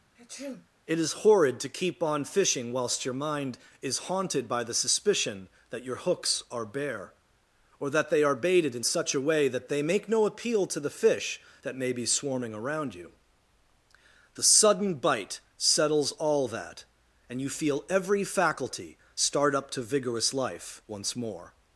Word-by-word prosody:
It 160 +1 -2
is 160 +3 -2
horrid 210 -12 +6
to 140 - -5
keep 175 +4 -4
on 150 -2 -1
fishing 140 -10 +1
whilst 125 0 -2
your 130 - -4
mind 140 -3 -5 0.2
is 130 -3 -3
haunted 185 0 -3
by 120 -1 -2
the 120 0 -10
suspicion 120 - +1 0.2
that - - -10
your - - -7
hooks - - 0
are 115 -2 -6
bare, 140 +7 -7 0.7
or 140 - -4
that 155 0 0
they 150 - +4
are 140 -1 +3
baited 175 -7 +2
in 120 - -9
such 165 +6 +1
a 140 - -1
way 150 -1 +2
that 125 -1 -6
they 145 0 -1
make 200 +7 -1
no 220 -2 +3
appeal 215 -1 -1
to 160 - -5
the 145 - -4
fish 460 +1 0 0.2
that - - -9
may 125 -1 -2
be 120 -2 -6
swarming 120 -1 0
around 135 0 -6
you. 85 -2 -17 1.2
The - - -9
sudden 205 -3 +8
bite 125 - -1 0.2
settles 150 -4 +3
all 150 -5 0
that, 115 0 -11 0.4
and 125 +1 -8
you 140 0 -5
feel 145 0 -2
every 195 +2 +1
faculty 175 -4 -2 0.2
start 145 0 +2
up 135 0 -2
to 135 - -5
vigorous 125 -2 -1
life 125 -10 -6
once 105 0 -5
more. 115 -3 -10
145 Hz, 170 wpm, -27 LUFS, 125-170 Hz, 1.2 s, sudden